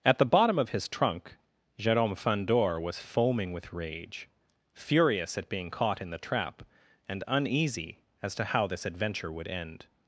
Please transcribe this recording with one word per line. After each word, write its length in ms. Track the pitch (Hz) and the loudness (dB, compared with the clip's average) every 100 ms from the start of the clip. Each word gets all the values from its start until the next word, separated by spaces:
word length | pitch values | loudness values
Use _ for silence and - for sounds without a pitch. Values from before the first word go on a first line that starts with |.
At 140 | 131 127 | 4 6
the 80 | |
bottom 320 | 127 180 226 180 | 6 6 6 4
of 120 | 117 | 0
his 180 | 104 - | -2 -4
trunk 480 | - 127 85 - - _ _ _ - | 0 0 0 -10 -20 _ _ _ -2
Jérôme 400 | 110 113 110 92 | 2 4 2 0
Fandor 640 | 120 104 95 120 98 82 | 0 0 2 2 2 0
was 180 | 85 - | -4 -6
foaming 540 | - - 120 120 90 | -4 0 2 0 -2
with 200 | 87 - | -6 -8
rage, 580 | - 82 80 - - - _ _ _ _ | -8 -6 -8 -12 -16 -16 _ _ _ _
furious 640 | - - 151 160 98 82 - | -20 2 4 6 4 0 -6
at 100 | - | -6
being 220 | 101 87 | -6 -6
caught 320 | - 113 95 | 0 0 0
in 80 | 90 | -6
the 80 | 82 | -10
trap 460 | - 123 85 - - _ _ _ - | -4 -2 -4 -8 -20 _ _ _ -8
and 160 | 98 92 | -8 0
uneasy 720 | 135 139 135 156 98 80 - _ _ | 0 2 0 0 -2 -10 -16 _ _
as 100 | 98 | -8
to 100 | - | -4
how 220 | 107 123 101 | -2 0 0
this 180 | 90 | -2
adventure 460 | 101 90 107 104 82 | -6 -4 -4 -4 -6
would 180 | 80 80 | -8 -6
end. 380 | 90 82 80 - _ | -8 -8 -12 -20 _